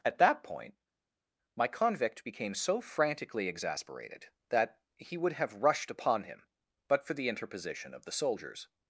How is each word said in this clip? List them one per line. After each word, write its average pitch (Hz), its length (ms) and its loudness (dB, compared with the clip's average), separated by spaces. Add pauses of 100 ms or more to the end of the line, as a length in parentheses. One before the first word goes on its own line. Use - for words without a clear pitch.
At - 140 0
that - 260 6
point, - 320 -12 (800)
my 123 140 2
convict 185 560 0
became 104 300 -6
so 208 260 0
frantically 147 680 0
exasperated, 73 800 -6 (220)
that 117 320 2 (160)
he - 200 -10
would 165 160 0
have 123 300 -4
rushed 143 280 4
upon 110 340 0
him - 240 -14 (400)
but 139 180 2
for 156 80 -4
the 131 140 -2
interposition 90 640 -8
of 64 100 -18
the - 60 -12
soldiers. 104 560 -4 (220)